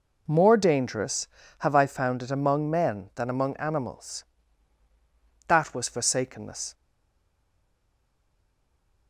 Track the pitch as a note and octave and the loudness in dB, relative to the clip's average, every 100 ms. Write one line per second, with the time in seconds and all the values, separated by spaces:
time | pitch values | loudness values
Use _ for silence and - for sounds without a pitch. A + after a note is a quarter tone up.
0 | _ _ - D#3 G3 A3+ F#3+ C#3 B2+ A2 | _ _ 0 4 6 6 4 2 -2 -4
1 | A2+ - - - - _ D#3 C#3+ C#3 - | -4 -6 -10 -18 -20 _ 2 4 2 0
2 | B2+ B2+ B2 C#3 C#3+ C#3+ D3+ D#3+ D#3+ G#2 | -4 -4 -4 -2 0 0 0 0 -2 -4
3 | F#2+ - B2 B2+ C3+ C3 D3+ D#3 A2+ - | -10 -8 -6 -2 -4 -4 -4 -4 -6 -12
4 | - - _ _ _ _ _ _ _ _ | -14 -16 _ _ _ _ _ _ _ _
5 | _ _ _ _ - E3+ D3+ B2+ A#2+ B2 | _ _ _ _ 2 2 2 -8 -6 -4
6 | - C3 C3 A2 G#2 - - - _ _ | -2 -2 -4 -8 -14 -12 -14 -14 _ _
7 | _ _ _ _ _ _ _ _ _ _ | _ _ _ _ _ _ _ _ _ _
8 | _ _ _ _ _ _ _ _ _ _ | _ _ _ _ _ _ _ _ _ _